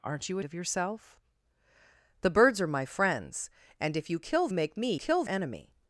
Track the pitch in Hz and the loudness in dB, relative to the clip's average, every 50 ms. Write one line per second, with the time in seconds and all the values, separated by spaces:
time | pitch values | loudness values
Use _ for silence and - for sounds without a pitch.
0 | - 127 151 143 - - 185 190 180 143 - 170 175 - - 190 180 190 220 226 | -4 -4 -6 -4 -4 -4 -4 -4 -4 -6 -8 -8 -6 -4 -2 -2 -2 -2 -4 -8
1 | - - - _ _ _ _ _ _ _ _ _ _ _ _ _ _ _ _ _ | -12 -20 -20 _ _ _ _ _ _ _ _ _ _ _ _ _ _ _ _ _
2 | _ _ _ _ - 185 156 208 240 269 233 196 185 156 147 139 135 - - - | _ _ _ _ 0 2 6 8 8 8 6 2 -2 0 0 -2 -4 -4 -2 0
3 | 196 185 160 113 82 67 - - - - _ _ _ - _ _ - 156 151 156 | 2 2 2 -2 -4 -8 -12 -12 -12 -14 _ _ _ -20 _ _ -4 -2 -2 -4
4 | 151 - 165 165 - - - 339 359 269 190 175 156 156 - 208 233 254 190 139 | -2 -2 -4 -4 -2 0 2 2 2 2 2 0 0 -2 -2 -4 -2 -2 -2 -2
5 | - - 320 359 311 - 185 196 180 135 107 76 - _ _ _ _ | 0 0 2 2 2 0 -2 -2 -2 -4 -6 -10 -14 _ _ _ _